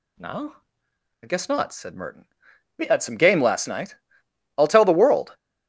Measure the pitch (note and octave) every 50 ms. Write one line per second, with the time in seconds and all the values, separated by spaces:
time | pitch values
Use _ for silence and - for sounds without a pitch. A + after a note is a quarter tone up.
0 | _ _ _ _ E2+ F2 A2+ G#3+ D4 D4+ _ _ _ _ _ _ _ _ _ _
1 | _ _ _ _ - A#2 F3 F3+ - - C#4+ C#4+ - - - - - F#2 E2 F#2
2 | F2+ C#2 - - _ _ _ _ _ _ _ _ _ _ _ - E4 - D#3+ C3+
3 | - - A#2+ G2+ D3+ F#3 G#3 D#3+ B2+ A2 F#2+ - - C3 G2 G#2+ F3+ - - _
4 | _ _ _ _ _ _ _ _ _ _ _ - D3 D#3 - A3 G#3+ F#3 E3 E3+
5 | A3 D4 B3 - - - - _ _ _ _ _ _